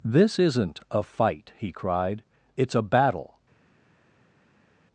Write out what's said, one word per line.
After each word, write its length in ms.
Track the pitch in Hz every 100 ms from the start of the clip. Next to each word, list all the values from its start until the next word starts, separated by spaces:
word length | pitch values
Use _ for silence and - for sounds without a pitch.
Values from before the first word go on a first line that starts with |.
"This 360 | 113 131 214 -
isn't 400 | 180 127 90 - -
a 140 | 107
fight," 500 | - - 113 76 - _
he 140 | 95
cried, 500 | - 95 90 92 107 _ _ _ -
"it's 180 | 135
a 80 | 123
battle!" 580 | 104 123 135 90 - _ _ _ _ _ _ _ _ _ _ _ _ _ _ _ _